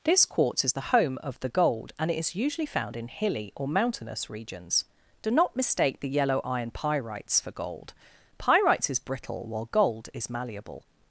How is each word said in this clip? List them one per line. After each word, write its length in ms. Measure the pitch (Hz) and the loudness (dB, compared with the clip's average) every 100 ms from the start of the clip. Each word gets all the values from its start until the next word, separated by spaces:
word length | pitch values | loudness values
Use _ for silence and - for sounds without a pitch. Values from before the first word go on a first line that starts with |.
This 220 | - 370 | 4 4
quartz 400 | - - 127 - | 4 4 2 2
is 80 | 127 | -2
the 80 | 135 | -2
home 380 | - 240 151 131 | 4 4 4 0
of 180 | 147 - | -6 -4
the 80 | 131 | -2
gold, 440 | - 165 113 - - | 4 4 2 -6 -4
and 100 | 160 | -2
it 80 | 160 | 0
is 180 | 165 | -2
usually 300 | 180 277 - | -2 -2 -2
found 320 | 302 - 107 117 | -4 -4 -4 -6
in 100 | 117 | -8
hilly 460 | - 214 123 104 | -2 -2 -2 -6
or 120 | - 139 | -6 0
mountainous 640 | 170 240 - 110 - - | 2 0 -2 -8 -8 -6
regions. 540 | 110 113 95 87 - - _ _ _ | -8 -8 -12 -2 -2 -2 _ _ _
Do 80 | 220 | 0
not 260 | 254 349 | 2 2
mistake 440 | 247 262 - 147 - | 0 -2 2 2 2
the 100 | 139 | -2
yellow 320 | 143 139 131 | 2 2 2
iron 280 | 131 127 117 | 0 -2 -4
pyrites 680 | - 151 151 113 104 - - | -4 -2 -2 -2 -10 -2 -2
for 120 | - | -2
gold. 420 | - 87 85 - - - - _ _ | -6 -6 -6 -14 -20 -20 -20 _ _
Pyrites 500 | - 339 381 185 - | 2 4 4 2 0
is 80 | 127 | -4
brittle, 480 | - 127 - 95 | -4 -6 -4 -8
while 200 | 107 110 | -4 -6
gold 440 | 113 214 170 110 - | 0 2 2 0 -10
is 160 | 123 - | -10 -6
malleable. 560 | 120 123 101 - 69 _ _ _ | -6 -6 -8 -10 -14 _ _ _